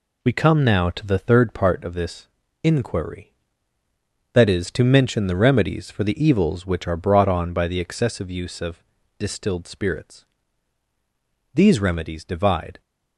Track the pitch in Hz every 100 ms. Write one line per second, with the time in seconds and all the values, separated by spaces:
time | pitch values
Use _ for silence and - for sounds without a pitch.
0 | _ _ 127 - 156 156 127 95 87 -
1 | 101 98 - 120 113 - 95 85 92 87
2 | 85 - _ _ _ _ 160 156 - 90
3 | 76 73 - _ _ _ _ _ _ _
4 | _ _ _ 123 107 90 87 - 123 131
5 | 127 - 98 90 123 131 92 - - -
6 | 104 104 156 110 80 90 95 90 - 85
7 | 101 101 98 90 85 87 87 90 85 -
8 | - - 95 90 87 - 87 85 _ _
9 | _ _ 101 - 104 87 - - 98 80
10 | - - _ _ _ _ _ _ _ _
11 | _ _ _ _ _ 147 208 135 95 85
12 | 80 80 - 87 98 85 - - _ _
13 | _